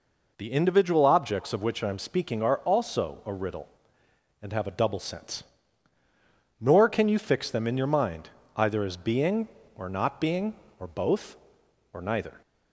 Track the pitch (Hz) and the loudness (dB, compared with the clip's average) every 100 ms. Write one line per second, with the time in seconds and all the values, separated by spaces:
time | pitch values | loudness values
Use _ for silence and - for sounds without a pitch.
0 | _ _ _ - 104 135 180 180 175 165 | _ _ _ -12 -4 2 4 4 4 4
1 | 139 170 131 98 - 104 110 110 104 98 | 6 6 2 -4 -4 -2 -2 -2 -4 -4
2 | - 185 - 110 113 135 170 208 233 - | -4 -4 -2 -2 0 0 2 0 0 -4
3 | 82 - - 98 92 80 - _ _ _ | -4 -6 -10 -6 -6 -8 -14 _ _ _
4 | _ _ _ _ 104 107 101 90 113 101 | _ _ _ _ -6 -4 -4 0 0 0
5 | - 85 - - - _ _ _ _ _ | -8 -12 -12 -14 -14 _ _ _ _ _
6 | _ _ _ _ _ _ 113 170 220 220 | _ _ _ _ _ _ 6 6 6 4
7 | 214 214 - 131 - 113 113 131 135 151 | 2 0 0 -2 0 -2 -2 -2 0 0
8 | 110 80 - - _ - 107 107 98 90 | 0 -4 -14 -20 _ 0 0 0 -2 -4
9 | 98 120 160 220 220 - - - 92 95 | -2 0 0 -2 -6 -12 -20 -12 -8 -2
10 | 123 - 160 175 214 - - _ 90 - | -2 -2 -4 -2 -6 -8 -20 _ -12 -4
11 | 95 208 - - _ _ _ _ _ 87 | 0 0 -4 -20 _ _ _ _ _ -10
12 | 92 110 80 - _ _ _ | -4 -4 -6 -16 _ _ _